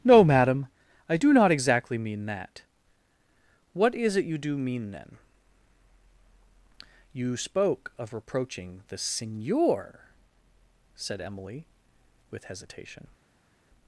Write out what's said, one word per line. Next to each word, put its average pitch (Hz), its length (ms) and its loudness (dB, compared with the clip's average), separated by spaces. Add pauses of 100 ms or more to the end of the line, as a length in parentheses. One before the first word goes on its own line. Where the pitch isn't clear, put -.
"No, 240 200 10
madam, 131 440 4 (400)
I 165 100 0
do 277 180 4
not 214 180 6
exactly 127 480 0
mean 107 280 -6
that." 98 360 -10 (1080)
"What 233 240 0
is 220 180 -2
it 190 100 0
you 160 140 -6
do 147 180 -6
mean 123 360 -6
then?" - 260 -18 (1900)
"You 123 260 -6
spoke - 600 -2
of 117 160 -12
reproaching 98 760 -8
the 101 100 -12
Signor,", 120 1120 -4 (840)
said - 240 -10
Emily, 98 460 -12 (640)
with - 160 -14
hesitation. - 640 -18 (800)